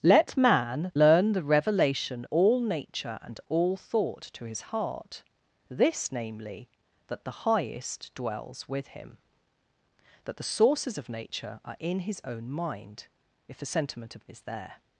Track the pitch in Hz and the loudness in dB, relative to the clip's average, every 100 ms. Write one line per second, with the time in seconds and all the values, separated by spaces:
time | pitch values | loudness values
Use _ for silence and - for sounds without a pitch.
0 | 165 240 349 - 254 151 117 131 180 147 | 8 6 6 4 6 6 2 -4 -2 6
1 | 151 165 214 202 143 151 180 196 143 135 | 8 8 6 0 4 2 4 4 2 2
2 | - 123 120 160 190 247 233 160 - - | -6 -8 -2 4 4 4 0 -2 -6 -10
3 | 127 110 - 113 _ 160 180 185 _ 226 | -8 -10 -10 -14 _ 0 0 -2 _ -2
4 | 151 - - - 113 110 - 226 160 - | -2 -6 -16 -12 -10 -10 -8 -4 -4 -6
5 | - - _ _ _ _ _ 131 277 - | -12 -20 _ _ _ _ _ 2 2 2
6 | - 127 113 110 107 98 123 _ _ _ | -6 -6 -6 -8 -10 -12 -14 _ _ _
7 | _ - - - 226 220 120 123 - - | _ -8 -8 -4 0 0 0 -8 -10 -12
8 | - - 123 107 117 127 - 135 - - | -14 -6 -6 -6 -10 -14 -8 -8 -8 -16
9 | 110 - _ _ _ _ _ _ _ _ | -16 -20 _ _ _ _ _ _ _ _
10 | _ _ - - - - 233 294 - 196 | _ _ -10 -8 -8 4 4 4 -4 -8
11 | 120 113 - - 107 110 - - 165 185 | -8 -10 -8 -10 -10 -12 -12 -8 -4 -4
12 | 180 196 - 117 117 147 170 104 104 104 | -4 -8 -8 -8 -6 -6 -6 -6 -12 -18
13 | - _ _ _ - - 139 170 143 - | -20 _ _ _ -20 -12 -4 -4 -4 -8
14 | 113 113 - 117 - 113 92 - _ | -12 -16 -18 -16 -10 -10 -10 -16 _